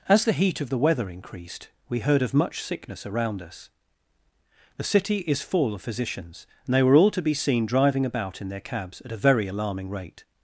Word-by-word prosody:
As 210 +3 +6
the 225 - +3
heat 185 -5 0
of 140 - -4
the 130 -2 -1
weather 135 - +2
increased 90 -1 -13 0.2
we 120 - -2
heard 140 +3 +3
of 125 - -3
much - - +1
sickness - - -8
around 110 -1 -3
us. 85 0 -15 1.1
The - - -6
city 205 +1 +2
is 150 -6 -1
full 145 - 0
of 100 - -12
physicians, 105 -8 -7 0.2
and 130 - -2
they 130 0 +5
were 130 +2 +7
all 190 +7 +8
to 185 - -3
be 155 -1 +1
seen 130 -5 +1
driving 135 +2 +3
about 115 -7 -5
in 100 - -8
their 100 0 -7
cabs 95 -1 -8
at - - -12
a 115 - -6
very 115 -3 +4
alarming 95 -1 -5
rate. 95 -4 -10
120 Hz, 215 wpm, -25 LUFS, 100-145 Hz, 1.1 s, all